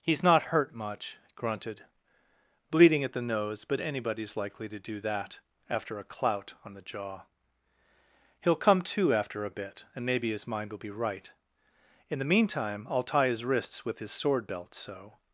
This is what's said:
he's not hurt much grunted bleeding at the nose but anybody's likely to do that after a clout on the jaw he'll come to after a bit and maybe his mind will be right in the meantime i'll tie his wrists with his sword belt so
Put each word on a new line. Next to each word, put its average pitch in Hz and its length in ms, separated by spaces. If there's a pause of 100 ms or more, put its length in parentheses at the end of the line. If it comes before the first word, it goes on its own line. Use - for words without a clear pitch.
he's 156 220
not 170 200
hurt 151 300
much 104 440 (180)
grunted 110 480 (880)
bleeding 160 320
at 131 100
the 127 80
nose 107 440
but 139 140
anybody's 113 560
likely 104 340
to 104 100
do 107 220
that 101 380 (300)
after 110 300
a 98 40
clout 104 500 (120)
on 104 80
the 98 80
jaw 98 440 (1160)
he'll 170 120
come 185 260
to 175 320
after 104 320
a 101 60
bit 98 340 (100)
and 123 100
maybe 123 260
his 107 160
mind 107 240
will 104 80
be 107 100
right 101 420 (760)
in 143 100
the 135 60
meantime 139 640
i'll 127 140
tie 139 240
his 117 180
wrists 127 400
with 113 140
his 107 120
sword 131 360
belt 90 280
so 101 460 (140)